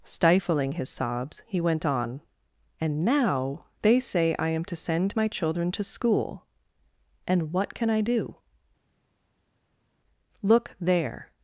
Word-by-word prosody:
Stifling 165 -5 +3
his 130 - -3
sobs, 125 +3 -2
he 190 -6 -2
went 165 -1 0
on, 130 -2 -2 0.6
"And 155 +1 -1
now 170 - +1 0.2
they 225 +4 +6
say 170 -10 +2
I 160 - 0
am 160 0 -2
to 170 - -6
send 170 +6 0
my 220 -1 +2
children 170 -3 -2
to 205 - -2
school 230 +2 -1 0.9
and 170 -4 +1
what 185 +3 -1
can 230 -1 -1
I 220 -1 +2
do? 235 +2 -1 2.0
Look 230 +3 +3
there 170 -7 -1
170 Hz, 130 wpm, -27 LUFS, 155-210 Hz, 2.0 s, they